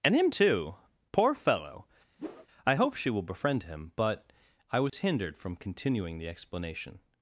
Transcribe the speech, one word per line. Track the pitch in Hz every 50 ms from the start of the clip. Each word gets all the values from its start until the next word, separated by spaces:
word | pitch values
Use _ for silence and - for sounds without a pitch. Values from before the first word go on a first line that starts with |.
| -
"And | 143 208
him | 311 370 339
too. | - - 202 202 127 90 78 78 98 - _ _ _ _ _ _
Poor | - - 214 269 294
fellow! | - - 151 117 87 76 71 64 - - _ _ _ _ _ _ _ - - - - - _ _ - _
I | -
hope | 135 139 247 285 -
she | - - 135
will | 113 101
befriend | 90 85 92 - - 143 139 117 82
him; | 80 80 76 78 82 _
but" | - 110 107 104 - _ - _ _ _ _ _ _ _ _
I | - 123
was | 135 139 - -
hindered | - 196 165 117 95 80 73 -
from | - 92 90
continuing | - - 98 90 - - 139 131 110 92 85 82 82
the | 82 82
explanation. | 85 - - _ - 87 87 82 80 - - - - 95 _ _ _ _